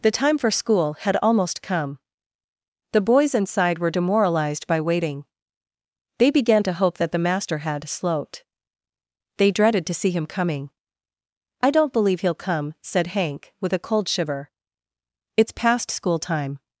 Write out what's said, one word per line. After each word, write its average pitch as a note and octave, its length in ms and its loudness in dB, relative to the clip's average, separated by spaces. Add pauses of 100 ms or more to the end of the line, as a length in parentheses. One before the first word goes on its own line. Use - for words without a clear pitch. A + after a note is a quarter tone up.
The A3 100 2
time D4 280 0
for A3+ 100 0
school F3+ 520 0
had G3 200 0
almost G#3+ 400 0
come. D3 380 -4 (920)
The G#3+ 100 4
boys C4 340 2
inside F3+ 420 0
were E3+ 140 -2
demoralized F3 760 0
by D#3+ 160 0
waiting. D#3+ 440 -2 (920)
They C4+ 140 6
began A3+ 320 4
to F#3 100 0
hope F3 240 0
that E3+ 140 0
the E3+ 140 0
master F3+ 340 -2
had D3 280 -6
"sloped." - 560 -4 (920)
They G3+ 140 4
dreaded G#3 340 2
to F3 80 -4
see F#3+ 160 -2
him F3 160 -2
coming. D3+ 460 -4 (880)
"I C4 80 4
don't D4+ 240 2
believe G3+ 280 2
he'll F3 200 -2
come," D#3 400 -2
said F3 320 -2
Hank, D#3+ 480 -4
with F#3 120 -2
a F3+ 120 -4
cold G#3+ 240 -2
shiver. C#3+ 400 -4 (880)
"It's A3 140 2
past - 400 -2
school F3 260 -2
time." C#3+ 420 -4 (220)